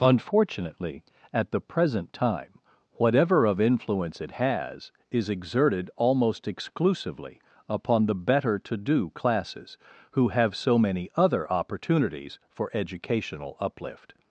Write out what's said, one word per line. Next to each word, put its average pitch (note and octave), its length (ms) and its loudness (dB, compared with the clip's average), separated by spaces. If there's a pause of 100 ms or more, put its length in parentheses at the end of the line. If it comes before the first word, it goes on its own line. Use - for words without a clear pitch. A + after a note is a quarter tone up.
Unfortunately G#2 1000 0 (280)
at A2 200 0
the G2+ 100 0
present C#3 500 -2
time, F#2+ 480 -4 (340)
whatever C3+ 520 4
of G2+ 160 2
influence G#2 580 0
it D2+ 120 -8
has E2+ 600 -6 (200)
is A2 180 0
exerted F#2+ 680 0
almost A#2+ 520 0
exclusively F2 920 -4 (300)
upon G#2+ 380 2
the G#2 80 0
better A2 420 0
to - 180 -6
do G#2+ 360 0
classes, - 680 -4 (340)
who B2 180 2
have A2 260 2
so A#2+ 220 2
many F#2+ 380 2
other C#3+ 360 2
opportunities F2+ 880 -2 (100)
for - 240 -6
educational F#2 840 -4
uplift. - 540 -8 (160)